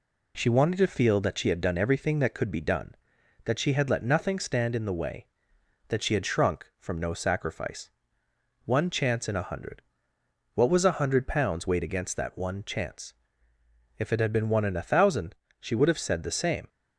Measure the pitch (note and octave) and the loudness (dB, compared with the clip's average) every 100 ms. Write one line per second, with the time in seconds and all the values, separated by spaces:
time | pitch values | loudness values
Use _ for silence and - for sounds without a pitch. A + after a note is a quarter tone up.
0 | _ _ _ - A#2+ A#2 D#3 F#3 F#3+ - | _ _ _ -2 2 4 4 4 0 4
1 | A#2 G2+ G2 - G#2+ E2+ F2+ F2 G#2+ C3+ | 4 4 2 0 0 2 0 0 0 0
2 | D#3 D3+ B2+ - A2 E2 D#2 E2+ G1+ - | 0 0 0 0 -4 -2 -2 -2 -4 -20
3 | _ _ _ _ - A2+ D3+ C#3 C3+ F#2+ | _ _ _ _ -6 -2 0 0 0 0
4 | A2 D#3 - F#3+ - B2 A#2 A#2 G#2+ E2+ | 2 0 0 -4 -2 -2 0 -2 -2 -4
5 | D2 - _ _ _ _ _ _ _ A2 | -4 -8 _ _ _ _ _ _ _ -4
6 | - G#2 - - B2 D2+ - _ - E2+ | 0 -2 0 2 0 0 -14 _ -8 -4
7 | E2+ E2+ F#2+ F2+ - - - - - _ | -4 -2 -2 -2 -4 -6 -10 -10 -16 _
8 | _ _ _ _ _ _ - C3 F3 - | _ _ _ _ _ _ -2 0 0 -2
9 | C3+ A#2 - G2 - C2+ - - _ _ | -2 -2 -2 -4 -4 -8 -10 -14 _ _
10 | _ _ _ _ _ - B2 F3+ F#3 - | _ _ _ _ _ 2 4 6 4 2
11 | C#3 C3+ - D3+ A#2+ E2+ F#2 F2+ D#2+ F#2 | 2 2 2 0 0 0 0 0 0 -4
12 | F2+ - B1+ - F#2 G2 - - E2+ - | -4 -6 -6 -4 -6 -6 -6 -6 -6 -8
13 | - _ _ _ _ _ _ _ _ _ | -18 _ _ _ _ _ _ _ _ _
14 | G#2+ A2 A2 A2 A2 A2 G#2 F2 - D3+ | -2 0 2 0 2 2 2 -2 0 4
15 | G3+ C3+ E2 - _ _ - A2+ D3 D#3+ | 4 2 -6 -12 _ _ -4 2 2 2
16 | - E2+ - - F3 A2 - _ _ | -2 -2 -2 -2 -2 -2 -8 _ _